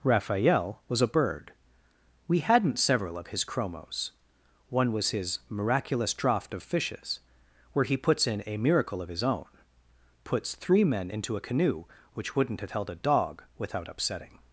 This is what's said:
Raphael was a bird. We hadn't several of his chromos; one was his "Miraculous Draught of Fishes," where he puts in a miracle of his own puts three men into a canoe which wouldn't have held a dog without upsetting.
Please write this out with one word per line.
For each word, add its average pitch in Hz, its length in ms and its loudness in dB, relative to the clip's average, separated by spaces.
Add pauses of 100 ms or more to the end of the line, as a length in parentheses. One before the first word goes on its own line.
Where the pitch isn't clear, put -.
Raphael 110 840 2
was 120 140 0
a 123 60 6
bird. 104 460 -2 (720)
We 170 120 2
hadn't 208 400 4
several 101 380 0
of 87 100 -10
his 131 160 -4
chromos; - 680 -6 (580)
one 123 220 2
was 107 200 -2
his 92 280 -4 (100)
"Miraculous 113 640 -2
Draught 117 400 0
of 92 100 -8
Fishes," - 560 -4 (540)
where 139 120 2
he 131 120 0
puts - 300 2
in 104 180 -2
a 107 120 -4
miracle 120 440 2
of 85 80 -8
his 87 140 -4
own 120 220 0 (800)
puts - 320 -4
three 196 280 4
men 104 260 0
into 101 280 -4
a - 40 -4
canoe 123 440 0 (280)
which - 220 -8
wouldn't 120 260 0
have 98 100 -8
held 104 180 -4
a 87 60 -8
dog 92 480 0 (140)
without 90 320 -6
upsetting. - 500 -8 (140)